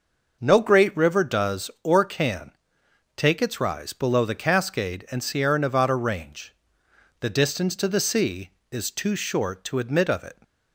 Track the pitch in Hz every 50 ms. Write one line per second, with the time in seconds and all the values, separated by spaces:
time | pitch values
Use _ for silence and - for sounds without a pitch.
0 | _ _ _ _ _ _ _ _ 117 127 180 233 220 - 202 190 196 208 - 156
1 | 160 170 165 202 180 123 - 104 101 101 98 95 - - - _ _ 160 165 190
2 | 196 190 - - 160 123 98 82 - - _ _ _ _ _ _ _ _ _ _
3 | _ _ _ - - 147 170 170 247 - - - 127 101 80 73 76 - - _
4 | 135 123 123 123 117 104 104 - - 156 175 190 180 - - 127 104 90 90 92
5 | - - 131 123 - - - 143 135 139 147 151 147 135 123 131 131 127 131 127
6 | 120 117 104 87 78 73 73 - - - _ _ _ _ _ _ _ _ _ _
7 | _ _ _ _ - 117 95 135 143 - - - 180 185 175 - - 190 196 208
8 | - - - 226 185 107 90 92 95 - _ _ _ _ - 120 - - _ -
9 | - 202 208 - - - - 160 107 92 92 - _ - - 131 120 117 139 170
10 | 185 175 117 87 - - - _ _ _ _ _ _ _